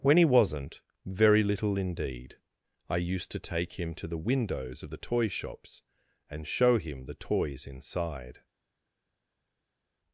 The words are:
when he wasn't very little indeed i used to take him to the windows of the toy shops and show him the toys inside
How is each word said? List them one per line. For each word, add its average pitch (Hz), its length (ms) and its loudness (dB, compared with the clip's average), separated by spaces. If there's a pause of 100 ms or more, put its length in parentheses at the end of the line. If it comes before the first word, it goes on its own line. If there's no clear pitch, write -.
when 151 160 6
he 175 80 8
wasn't 101 560 2 (240)
very 107 380 6
little 101 340 0
indeed 80 600 -4 (520)
i 87 80 0
used 90 340 -2
to 95 80 -4
take 85 340 -4
him 82 220 -4
to - 120 -8
the 82 100 -4
windows 80 640 -2
of 76 100 -10
the 78 60 -8
toy 117 340 -2
shops - 540 -10 (480)
and 78 160 -8
show 123 320 2
him 71 280 -6
the 69 100 -10
toys 78 520 -2
inside 67 760 -6 (1700)